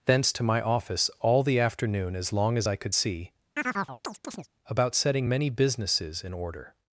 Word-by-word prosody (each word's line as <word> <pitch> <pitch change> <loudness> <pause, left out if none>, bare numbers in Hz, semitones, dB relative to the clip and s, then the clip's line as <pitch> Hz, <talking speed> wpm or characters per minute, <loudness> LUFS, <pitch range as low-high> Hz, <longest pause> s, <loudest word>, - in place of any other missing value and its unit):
Thence 130 +1 +5
to - - -4
my 115 0 +2
office 115 -3 +1
all 125 +4 +4
the 135 -3 +3
afternoon 100 -5 -1
as 90 +1 -3
long 105 +3 +1
as 110 -2 +1
I 100 -2 0
could 100 -1 -2
see, 90 -3 +1 1.3
about 125 -1 +1
setting 135 -4 +2
many 135 +4 +1
businesses 105 - 0
in 95 -1 -10
order. 90 -1 -10
115 Hz, 165 wpm, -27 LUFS, 95-125 Hz, 1.3 s, Thence